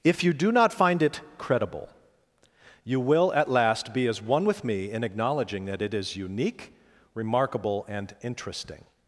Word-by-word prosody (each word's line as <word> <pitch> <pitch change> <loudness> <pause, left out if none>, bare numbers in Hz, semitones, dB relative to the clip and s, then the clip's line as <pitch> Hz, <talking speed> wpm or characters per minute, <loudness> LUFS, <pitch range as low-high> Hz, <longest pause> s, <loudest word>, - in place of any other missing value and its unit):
If 175 +2 +4
you 175 -1 +5
do 190 +6 +2
not 230 -2 +6
find 180 -5 +4
it 150 - +2 0.2
credible - - -2 0.9
you 130 +3 -1
will 155 +8 +4
at 150 +1 +2
last 115 -3 +2
be 125 0 +1
as 110 -4 -2
one 140 - +2
with 210 -1 +1
me 100 -4 -3
in 110 +1 -5
acknowledging 110 -2 -2
that 100 +1 -6
it 105 - -3
is 100 -2 -4
unique, 95 0 -5 0.4
remarkable, 110 -3 -1
and 100 -1 -8
interesting. 120 0 -9
120 Hz, 165 wpm, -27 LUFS, 105-155 Hz, 0.9 s, not